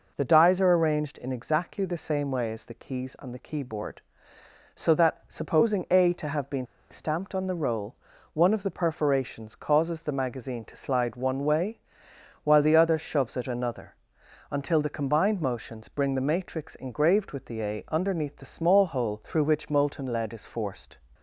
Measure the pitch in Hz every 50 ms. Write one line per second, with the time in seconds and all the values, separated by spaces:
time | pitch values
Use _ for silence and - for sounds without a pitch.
0 | _ _ _ - 139 - 165 156 165 180 190 180 190 180 175 165 165 156 151 151
1 | 151 147 - - 143 131 131 127 - - 156 165 175 _ - - 196 165 175 165
2 | - - 156 147 143 139 135 127 120 110 113 110 - - 120 _ - - 135 127
3 | 127 131 - - - 127 120 123 - - - 151 135 127 120 104 95 80 - -
4 | _ _ _ _ _ - - - - - - - - _ _ - - 170 156 143
5 | 170 156 - _ _ _ - - 156 - 165 156 190 214 208 190 - _ 185 185
6 | 180 175 175 - - 147 147 151 135 _ 147 131 127 - _ _ _ _ - -
7 | - - 151 175 196 - - 190 190 185 185 170 156 127 117 110 101 113 - _
8 | _ _ - - _ _ _ 151 170 190 214 202 - 196 - - 175 165 156 -
9 | 156 147 139 135 131 - - - 110 107 - _ - - 147 151 165 170 165 156
10 | - 151 139 139 131 127 117 135 117 135 123 117 110 - - - - - 135 127
11 | 123 120 113 123 123 131 131 135 143 147 151 160 180 214 226 _ _ _ _ _
12 | - - - - - - - _ _ 147 151 151 143 151 156 160 165 156 160 151
13 | - - - 151 131 - - 131 120 135 120 123 123 120 117 - 87 92 _ _
14 | _ _ _ _ _ - - - - _ 143 143 139 - 170 156 147 147 - -
15 | 143 131 147 156 180 214 214 185 151 131 123 113 - - 117 110 110 - _ -
16 | 139 139 135 135 131 143 156 190 185 - - 165 - - - - - 131 113 -
17 | 147 165 190 214 - - - 131 - - 120 110 107 104 107 104 - - - 165
18 | 185 196 185 165 151 139 - - 131 - - - 165 170 190 202 196 175 - 131
19 | 120 107 104 107 - - - 160 147 147 151 147 - - 151 143 143 147 - -
20 | 135 127 117 117 113 107 117 107 - - - 120 107 101 95 - - - - -
21 | _ _ - _